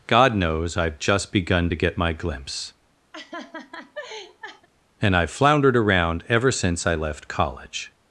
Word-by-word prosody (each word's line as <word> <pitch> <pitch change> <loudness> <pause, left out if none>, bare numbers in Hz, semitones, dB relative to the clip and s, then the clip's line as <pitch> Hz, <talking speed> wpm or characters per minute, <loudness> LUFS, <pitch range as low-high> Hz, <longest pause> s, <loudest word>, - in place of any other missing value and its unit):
God 125 0 +6
knows 85 -3 -2
I've 80 -3 -2
just 100 +2 0
begun 90 -4 +1
to 90 - -3
get 85 +2 -2
my 85 -2 0
glimpse, 80 -5 -8 2.3
and 100 -4 +2
I've 85 -3 +2
floundered 140 -2 +4
around 90 -7 +2
ever 120 +3 +3
since 85 -5 -2
I 85 - +2
left 75 -1 -7
college... - - -5
90 Hz, 135 wpm, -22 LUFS, 85-105 Hz, 2.3 s, God